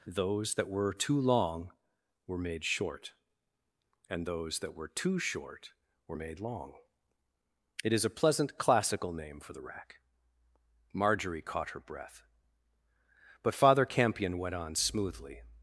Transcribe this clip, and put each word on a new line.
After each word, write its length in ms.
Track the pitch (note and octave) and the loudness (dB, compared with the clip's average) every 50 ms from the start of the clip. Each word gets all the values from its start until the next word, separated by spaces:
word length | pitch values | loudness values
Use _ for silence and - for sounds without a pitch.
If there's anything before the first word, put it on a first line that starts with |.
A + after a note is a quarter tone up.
| _ | _
Those 480 | G#2 F2 G2 F#2 F#2+ G#2 G#2 G#2+ - - | -4 -2 0 0 2 0 0 -2 -2 -2
that 140 | - F#2+ F#2 | -2 -2 0
were 240 | F#2+ G2 G2+ G2+ F#2+ | 0 0 0 0 0
too 260 | - - - D3 C#3+ | -2 0 0 2 2
long 540 | C3 B2+ B2 A#2+ F#2+ E2 E2 E2 E2+ F2+ - _ _ _ _ _ _ _ _ _ _ | 4 4 4 4 4 2 -2 -6 -8 -10 -14 _ _ _ _ _ _ _ _ _ _
were 120 | - F#2 | -6 -4
made 260 | F2+ F2+ F2 E2 D#2+ - | -4 -2 -4 -4 -4 -2
short; 500 | - - - G#2 E2 C#2+ C#2 - - _ _ _ _ _ _ _ _ _ _ _ _ _ _ _ _ _ _ _ _ | -4 -2 -2 -2 -4 -4 -10 -14 -18 _ _ _ _ _ _ _ _ _ _ _ _ _ _ _ _ _ _ _ _
and 160 | F2+ E2+ E2+ | -6 -4 -4
those 340 | F2 E2+ E2 E2 D#2+ D#2+ - | -4 -4 -4 -4 -4 -6 -6
that 140 | - D#2 D2+ | -6 -8 -8
were 140 | D#2+ D#2+ | -10 -12
too 320 | D2+ _ - - F3+ F#3+ F3 | -8 _ -2 -2 0 0 0
short 540 | - - - F2 C#2+ C2+ D2 - - - _ _ _ _ _ _ _ | -2 -4 -4 -6 -8 -10 -16 -16 -20 -20 _ _ _ _ _ _ _
were 80 | - E2 | -10 -8
made 260 | D2+ D#2+ D#2+ D#2+ D#2+ | -8 -8 -8 -8 -8
long. 400 | G#2 A#2 A#2+ F#2+ C#2 C2+ - - _ _ _ _ _ _ _ _ _ _ _ _ _ _ _ _ _ _ _ - - | -8 -6 -6 -8 -10 -12 -14 -20 _ _ _ _ _ _ _ _ _ _ _ _ _ _ _ _ _ _ _ -6 0
It 100 | A2 A2+ | 0 0
is 120 | G#2+ G#2+ | 2 0
a 40 | G#2+ | -2
pleasant 480 | - - - D#3+ C#3+ - D3 C#3 - | 0 4 4 4 4 4 0 -2 -2
classical 560 | - - - B2+ A2 G2+ - G#2+ F#2+ - F2+ E2+ | 0 4 6 6 6 4 2 -2 -2 -4 -4 -4
name 260 | E2 D2+ D2+ D2 D2 | -6 -8 -8 -12 -14
for 120 | - - - | -14 -14 -14
the 80 | D2 | -12
rack." 400 | B1+ - - F#2+ - _ - _ _ _ _ _ _ _ _ _ _ _ _ _ _ _ _ _ _ _ - | -12 -12 -12 -14 -16 _ -20 _ _ _ _ _ _ _ _ _ _ _ _ _ _ _ _ _ _ _ -2
Marjorie 480 | F#2+ G2+ G#2 G#2+ F#2+ G2 F#2 E2+ D#2+ | 2 4 4 4 2 0 -4 -4 -6
caught 300 | - - - F2 D#2 - | -8 -4 -4 -4 -4 -4
her 80 | - C2+ | -8 -12
breath. 440 | - - D2+ C#2 C#2+ - - - _ _ _ _ _ _ _ _ _ _ _ _ _ _ _ _ _ _ _ _ - - - _ - | -12 -12 -12 -12 -12 -14 -16 -20 _ _ _ _ _ _ _ _ _ _ _ _ _ _ _ _ _ _ _ _ -20 -20 -20 _ 0
But 120 | A#2 - | 0 4
Father 300 | - C#3 C3+ C3+ C#3 C3 | 8 8 8 10 8 4
Campion 520 | - - C3+ B2 A2+ G#2 - G2+ F2+ F2+ | 2 4 4 4 4 4 0 -2 -2 -2
went 180 | F2+ F#2 F2+ F2 | -2 -4 -4 -4
on 200 | F2 E2 D#2 D#2+ | -4 -6 -4 -2
smoothly. 680 | - - - - G#2+ G2 F#2 - - D#2+ C#2+ C#2 - - - - - | -2 -2 0 0 0 -2 -2 -4 -8 -14 -14 -16 -16 -18 -20 -20 -20